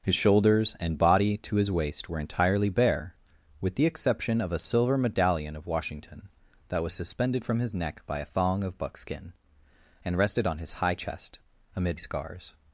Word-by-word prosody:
His 95 Hz, -, +2 dB
shoulders, 110 Hz, +1 st, +5 dB
and 85 Hz, -2 st, -3 dB
body 100 Hz, +6 st, +5 dB
to 105 Hz, -1 st, -4 dB
his 100 Hz, -1 st, +2 dB
waist, 80 Hz, -5 st, -3 dB
were 80 Hz, -1 st, -5 dB
entirely 95 Hz, +6 st, +1 dB
bare, 95 Hz, -6 st, +1 dB, 0.4 s
with 95 Hz, +2 st, -3 dB
the 145 Hz, -, +3 dB
exception 115 Hz, -7 st, 0 dB
of 90 Hz, -, -4 dB
a 85 Hz, -, -1 dB
silver 120 Hz, -, +4 dB
medallion 90 Hz, -, +1 dB
of 75 Hz, -, -13 dB
Washington, 80 Hz, -3 st, -6 dB, 0.4 s
that -, -, -1 dB
was 85 Hz, +1 st, -2 dB
suspended 125 Hz, +8 st, -1 dB
from 115 Hz, -1 st, 0 dB
his 120 Hz, -2 st, -2 dB
neck 85 Hz, -5 st, -5 dB
by -, -, -4 dB
a -, -, -6 dB
thong 95 Hz, +1 st, 0 dB
of 95 Hz, -1 st, -6 dB
buckskin, -, -, -7 dB, 0.7 s
and 90 Hz, 0 st, -3 dB
rested 100 Hz, +1 st, +2 dB
on 80 Hz, -, -2 dB
his 80 Hz, -2 st, -2 dB
high -, -, 0 dB
chest, -, -, -8 dB, 0.4 s
amid 90 Hz, -2 st, -2 dB
scars. 90 Hz, -3 st, -5 dB
95 Hz, 180 wpm, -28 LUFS, 85-110 Hz, 0.7 s, shoulders